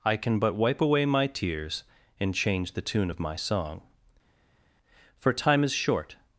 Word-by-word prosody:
I 110 0 +2
can 110 0 0
but 110 0 +1
wipe 115 +7 +1
away 150 -2 +4
my 135 -1 +3
tears 80 - -4 0.4
and 95 -1 -1
change 95 -2 0
the - - -6
tune 100 -5 -1
of 85 - -8
my 80 -1 -4
song. 85 -4 -3 1.4
For 130 - +3
time 145 +3 +4
is 135 - 0
short. - - -1
110 Hz, 170 wpm, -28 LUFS, 90-135 Hz, 1.4 s, away